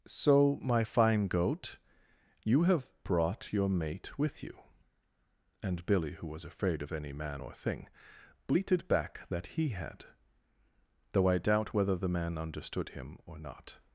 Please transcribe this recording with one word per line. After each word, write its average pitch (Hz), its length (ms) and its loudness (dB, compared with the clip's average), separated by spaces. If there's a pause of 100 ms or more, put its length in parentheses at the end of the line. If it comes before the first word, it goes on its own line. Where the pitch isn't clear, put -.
"So 143 560 4
my 117 220 2
fine 110 460 4
goat, 92 520 0 (680)
you 156 180 4
have 170 300 2 (100)
brought 85 500 0
your 98 160 2
mate 85 500 -2
with 147 240 -2
you?" - 180 -12 (1000)
And 90 240 -2
Billy 85 260 2
who 82 140 -10
was 78 180 -10
afraid 80 380 -2
of 73 100 -8
any 73 200 -6
man 71 300 -6
or 64 140 -10
thing, - 340 -6 (580)
bleated 180 420 0
back - 420 0
that 87 180 -4
he 160 220 -2
had, 87 340 -8 (1080)
though 92 160 4
I 90 100 4
doubt 107 340 0
whether 98 240 2
the 90 120 -2
man 85 280 -2
understood 80 540 -6
him 69 360 -12
or 82 120 -12
not. - 400 -12 (160)